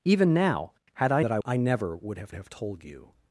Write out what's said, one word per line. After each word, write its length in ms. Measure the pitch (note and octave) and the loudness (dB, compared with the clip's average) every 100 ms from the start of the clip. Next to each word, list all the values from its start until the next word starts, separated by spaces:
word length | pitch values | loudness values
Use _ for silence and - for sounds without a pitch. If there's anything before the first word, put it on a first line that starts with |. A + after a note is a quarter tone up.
Even 300 | F3 G3 F3+ | 4 4 6
now, 380 | D#3+ F#3+ F#2 D#2+ _ _ | 4 2 0 -6 _ _
had 160 | - C3 | -2 2
I 100 | C#3 | 2
that 100 | A#2 | 2
I 80 | A2 A#2+ | -2 -2
I 100 | B2+ | 0
never 400 | B2 B2 F#2+ E2+ | 2 0 -2 -6
would 220 | G#2 F#2+ | -10 -10
have 160 | F2 | -12
have 160 | F#2+ F#2 | -14 -14
told 340 | - G#2+ F2+ | -10 -10 -10
you. 280 | D2+ C#2 B1 _ _ | -14 -18 -20 _ _